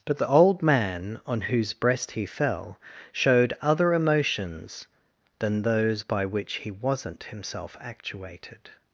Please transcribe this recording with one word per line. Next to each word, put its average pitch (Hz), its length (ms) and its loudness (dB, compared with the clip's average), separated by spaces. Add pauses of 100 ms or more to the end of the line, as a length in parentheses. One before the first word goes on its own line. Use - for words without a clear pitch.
But 143 120 -2
the - 100 0
old 175 360 6
man 107 600 2
on 117 160 -2
whose 110 320 0
breast - 380 -2
he 107 140 -4
fell 95 560 -4 (320)
showed 123 500 4
other 165 320 2
emotions 135 920 -2 (520)
than 107 220 0
those 110 420 2
by 98 220 0
which 101 300 -4
he - 160 -8
wasn't 107 520 -6
himself 98 560 -10
actuated. 98 920 -14 (240)